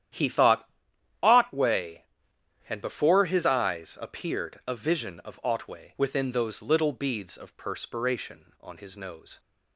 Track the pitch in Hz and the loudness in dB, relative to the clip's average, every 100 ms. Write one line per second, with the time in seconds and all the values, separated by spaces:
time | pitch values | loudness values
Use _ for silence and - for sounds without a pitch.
0 | _ - 131 - 127 113 _ _ _ _ | _ -4 -2 4 6 4 _ _ _ _
1 | _ _ 202 247 240 139 127 104 87 82 | _ _ 6 6 4 0 2 2 -2 -14
2 | _ _ _ _ _ _ - 107 104 - | _ _ _ _ _ _ -10 -6 -6 2
3 | 151 190 175 180 151 131 101 85 82 - | 4 6 4 2 2 2 0 -2 -10 -12
4 | 110 - 170 117 82 - - 120 123 165 | -12 -8 -4 -4 -4 -8 -8 -4 -2 -2
5 | 110 87 107 - 127 113 - 85 80 - | -4 -10 -14 -6 -2 -2 -4 -14 -14 -2
6 | 135 139 135 120 113 - 113 156 156 127 | 0 0 0 0 -2 -4 0 2 2 0
7 | 139 110 92 - 98 - 101 95 - 117 | -2 -2 -6 -12 -14 -10 -8 -6 -6 -4
8 | 123 127 - - 92 _ - 85 95 95 | -2 -2 -6 -14 _ _ -16 -14 -14 -10
9 | 95 82 80 - _ _ _ | -10 -12 -16 -20 _ _ _